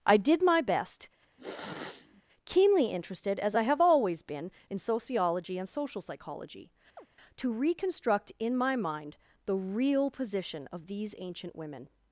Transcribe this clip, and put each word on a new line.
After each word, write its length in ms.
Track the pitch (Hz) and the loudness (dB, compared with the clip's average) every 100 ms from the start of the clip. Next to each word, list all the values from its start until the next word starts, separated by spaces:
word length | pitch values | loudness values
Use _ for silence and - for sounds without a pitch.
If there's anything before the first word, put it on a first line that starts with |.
I 120 | - 208 | 6 6
did 240 | 196 320 | 6 4
my 200 | 370 330 | 4 4
best, 480 | 240 160 - - - _ _ _ - - - - - - - - _ _ - | 2 -2 -2 -10 -16 _ _ _ -12 -10 -10 -10 -10 -12 -20 -20 _ _ 0
keenly 400 | 359 403 381 226 | 6 6 6 4
interested 520 | 180 - 185 202 196 | 0 -4 -6 -2 0
as 160 | - | 2
I 80 | - | 2
have 180 | 220 285 | 2 4
always 420 | 349 302 202 165 | 6 6 4 -2
been 280 | - 147 175 _ _ | -6 -8 -8 _ _
in 80 | 196 | -6
sociology 800 | - 226 - 240 175 175 170 185 | -2 -2 0 0 2 0 -4 -8
and 100 | 190 | -6
social 340 | 294 285 202 | -6 -6 -8
psychology, 720 | - 143 - 147 - - - _ _ - 370 _ - - | -10 -12 -12 -12 -12 -16 -20 _ _ -20 -20 _ -20 -6
to 140 | 254 | -4
reconstruct 800 | 220 294 349 381 - 240 208 - - | 0 -2 0 -4 -2 0 0 -2 -6
in 160 | 226 | -4
my 200 | 254 254 | 0 0
mind 420 | 262 175 151 151 - _ _ | 0 -2 -6 -10 -18 _ _
the 100 | - | -4
real 560 | 196 190 208 269 277 277 | -4 -2 -2 2 2 0
position 560 | - 240 196 175 156 135 | -2 -4 -4 -6 -10 -10
of 160 | 170 165 | -14 -10
these 280 | 202 214 - | -8 -8 -8
ancient 380 | 180 175 175 | -10 -10 -12
women. 340 | - 156 139 139 _ _ | -12 -12 -12 -16 _ _